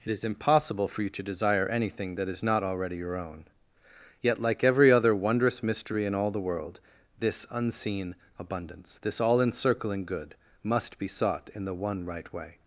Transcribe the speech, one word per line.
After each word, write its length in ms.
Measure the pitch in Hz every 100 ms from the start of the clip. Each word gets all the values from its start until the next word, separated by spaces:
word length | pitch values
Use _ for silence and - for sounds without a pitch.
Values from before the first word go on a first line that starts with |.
It 80 | -
is 140 | 104
impossible 640 | 113 101 - 151 - 101 98
for 140 | -
you 80 | 101
to 120 | -
desire 460 | 98 95 107 101 95
anything 460 | 117 107 - 95
that 160 | 90 95
is 120 | 87
not 220 | 110 110
already 320 | 95 92 92 87
your 200 | 87 90
own!'" 280 | 82 78 - _ _ _ _ - - _
Yet 200 | 120 113
like 220 | 117 110
every 280 | 127 127 139
other 240 | 123 113
wondrous 460 | 101 101 120 123 -
mystery 420 | 110 110 - 107
in 100 | 101
all 160 | 98 104
the 160 | 101 92
world 320 | 85 76 90 _ _ _ _
this 260 | 110 - -
unseen 680 | 120 120 - 110 98 90 85 _ -
Abundance, 600 | 90 92 85 82 - -
this 180 | 107 -
All 220 | 113 123
encircling 640 | 123 - 135 113 107 98
Good, 300 | 90 87 76 - _ _
must 360 | 104 117 - -
be 80 | 98
sought 420 | - 107 80 -
in 100 | 107
the 80 | 95
one 320 | 90 104 98
right 260 | 87 85 -
way. 220 | 87 80 -